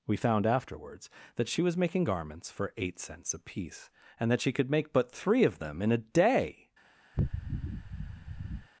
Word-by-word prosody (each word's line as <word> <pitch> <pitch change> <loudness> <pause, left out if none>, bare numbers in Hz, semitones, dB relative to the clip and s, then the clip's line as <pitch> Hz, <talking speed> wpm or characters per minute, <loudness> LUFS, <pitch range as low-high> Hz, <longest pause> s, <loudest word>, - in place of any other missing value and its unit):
We 105 - +1
found 110 -4 +2
afterwards 120 +3 -2 0.3
that 120 -1 -1
she 160 - 0
was 175 0 +1
making 175 0 +2
garments 80 - -4
for - - -5
eight 90 -1 -4
cents - - -5
apiece, - - -11 0.3
and 115 0 +1
that 125 - +3
she 135 - +1
could 135 0 0
make 155 0 +1
but 125 -2 +3
three 215 +4 +3
of - - +2
them 80 +3 -7
in 110 +2 +3
a 115 - +5
day! 110 -1 +2
120 Hz, 165 wpm, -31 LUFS, 105-155 Hz, 0.3 s, a